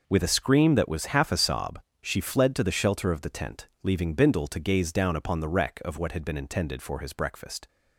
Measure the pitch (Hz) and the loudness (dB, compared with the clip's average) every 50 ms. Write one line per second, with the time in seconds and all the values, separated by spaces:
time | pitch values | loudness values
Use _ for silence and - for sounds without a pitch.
0 | _ _ 95 95 87 85 - - - - 135 143 156 160 151 113 82 - 78 78 | _ _ 2 2 4 2 0 0 2 4 6 6 6 6 6 4 4 2 -2 -6
1 | - - - 143 160 - 92 87 - - 65 52 50 50 - - _ _ _ _ | -4 0 2 0 2 2 2 0 0 0 0 -4 -4 -8 -10 -14 _ _ _ _
2 | - - - 101 - - - 131 131 135 131 - 113 104 - - - 101 101 - | -10 -4 -4 -4 -4 0 2 4 4 4 2 0 -2 0 0 2 0 0 0 0
3 | - 92 85 76 - 76 - - - 53 - - - _ _ _ - 95 95 82 | 0 -2 -2 -2 -4 -10 -8 -8 -8 -8 -8 -12 -18 _ _ _ -2 -2 0 0
4 | 90 82 78 - 139 151 131 85 73 - - - 76 98 95 95 90 80 - 101 | 0 -2 2 4 4 4 4 2 -2 -4 -6 -6 0 2 2 2 2 0 0 0
5 | 95 92 82 78 - - 90 80 80 78 82 95 78 - _ - - 87 78 80 | 0 2 0 -2 -2 -2 -2 -2 -2 0 0 0 0 -2 _ -8 -10 -8 -6 -4
6 | 85 80 - 87 69 - 76 71 67 - - 101 85 69 65 64 - - 71 67 | -6 -4 -4 -4 -6 -4 -6 -6 -8 -4 -2 -2 -2 -2 -4 -8 -6 -6 -6 -6
7 | 71 67 - - 78 69 - - - - - - - _ _ _ _ _ _ | -6 -10 -6 -6 -6 -6 -6 -10 -14 -12 -12 -14 -14 _ _ _ _ _ _